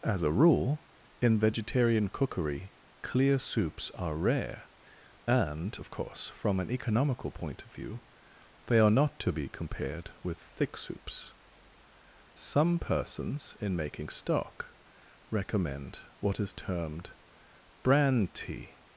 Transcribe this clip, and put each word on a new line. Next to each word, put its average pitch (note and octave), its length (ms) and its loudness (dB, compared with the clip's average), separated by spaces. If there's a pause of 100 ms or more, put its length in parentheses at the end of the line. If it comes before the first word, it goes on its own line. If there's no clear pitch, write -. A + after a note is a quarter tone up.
As F#2+ 200 2
a D2+ 80 4
rule, A#2 560 4 (340)
in A2+ 160 4
vegetarian A2 720 2
cookery E2+ 640 -2 (300)
clear C3+ 340 4
soups - 540 -2
are D#2+ 240 -2
rare, F2 540 -2 (580)
and, F2 500 0
of - 140 -12
course, - 400 -8
from G2 300 -2
an F2+ 120 -2
economical B2 600 0
point - 320 -8
of - 100 -20
view, A2 280 -10 (640)
they A#2 140 4
are G#2+ 100 8
not C3+ 300 4
to E2+ 140 0
be D2+ 160 -2
compared D#2+ 600 -6 (100)
with F2 180 -4
thick - 380 -6
soups. - 560 -10 (1000)
Some E3+ 420 2
persons, E2 840 -2
in G2 160 0
making D2+ 340 -4
stock, - 680 -4 (560)
recommend D#2+ 720 -2 (180)
what G2+ 200 0
is G2+ 140 -4
termed E2+ 600 -4 (680)
bran C3 460 4
tea. - 500 -8 (200)